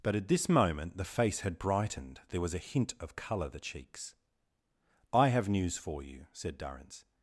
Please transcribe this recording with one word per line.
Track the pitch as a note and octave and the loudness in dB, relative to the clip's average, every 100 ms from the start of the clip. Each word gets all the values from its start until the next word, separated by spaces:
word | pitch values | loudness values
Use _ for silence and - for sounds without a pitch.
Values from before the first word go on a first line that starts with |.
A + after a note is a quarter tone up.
But | A2 | 2
at | G#2 G2+ | 0 2
this | F3 - | 2 6
moment | D#3+ F#2 D2 E2+ F#2 | 6 6 2 -6 -6
the | |
face | F#2+ - A2+ - | -4 2 2 2
had | G2+ E2+ | -4 -2
brightened, | F#2+ G2 G#2+ - C2+ C2 - | 2 2 0 -4 -12 -16 -6
there | F2+ | -2
was | F2 | -2
a | E2+ | -4
hint | - C3+ A2+ - | -2 0 0 -4
of | E2+ | -12
colour | - - G#2 D2 | -12 -6 -4 -4
the | C#2+ | -8
cheeks. | - C#2+ C2 - - _ _ _ _ _ _ _ _ _ _ | -12 -12 -16 -16 -16 _ _ _ _ _ _ _ _ _ _
"I | A#2 C#3 | 4 6
have | B2 G2+ | 6 4
news | G2+ F2+ - | 2 2 -2
for | - D2 | -6 -8
you," | C#2 C2 D2+ | -8 -14 -18
said | - F2 C#2+ | -8 -8 -6
Durrance. | C#2 C2 C2 - _ _ | -8 -10 -16 -20 _ _